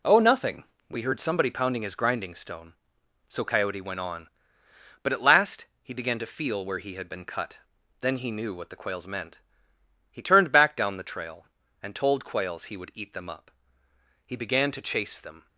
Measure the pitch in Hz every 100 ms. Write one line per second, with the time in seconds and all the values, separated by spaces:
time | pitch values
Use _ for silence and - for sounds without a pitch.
0 | 135 220 226 254 120 78 - _ _ 117
1 | 117 131 - 170 131 - 127 123 104 -
2 | 117 123 92 - - 85 82 _ _ _
3 | _ _ _ - 117 110 101 98 95 92
4 | 90 85 85 _ _ _ _ - - -
5 | 135 131 131 165 202 - - _ - 123
6 | 120 117 110 - 147 104 95 95 101 92
7 | 87 90 87 - 85 - _ _ _ _
8 | 127 131 123 107 113 90 85 92 101 92
9 | 87 98 80 - _ _ _ _ _ _
10 | _ - - 190 170 147 151 - 101 95
11 | - - 82 82 _ _ _ _ 101 101
12 | 139 139 - 113 95 85 - 98 90 -
13 | 101 95 87 80 _ _ _ _ _ _
14 | _ _ _ 123 113 127 143 139 - 113
15 | 101 - 80 80 _